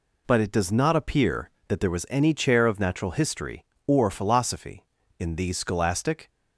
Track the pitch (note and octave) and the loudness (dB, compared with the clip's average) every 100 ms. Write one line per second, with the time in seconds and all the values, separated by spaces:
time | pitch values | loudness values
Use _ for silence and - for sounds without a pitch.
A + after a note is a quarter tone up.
0 | _ _ - A#2+ G#2 A2+ F#2 A2 C#3+ D#3+ | _ _ 0 2 2 0 0 2 2 2
1 | - D3+ G#2 A#1 - _ _ G2 F#2+ E2+ | 0 2 2 0 -8 _ _ -2 -2 -2
2 | - C3+ D3+ D3+ - A#2+ A#2 G2+ F#2 - | -4 0 2 2 2 4 2 2 -2 -2
3 | G2 G#2+ D3+ - C#2 A1+ _ _ - C#3 | -6 -2 -4 -4 -10 -12 _ _ 0 2
4 | G#2+ - G2+ B2 A#2+ - - - _ _ | 2 0 0 0 0 -8 -12 -18 _ _
5 | _ _ E2+ D#2+ F2+ F2+ - F2+ E2+ F2 | _ _ -6 -4 -4 -4 -4 0 0 -2
6 | - D#3+ - _ _ | -4 -6 -12 _ _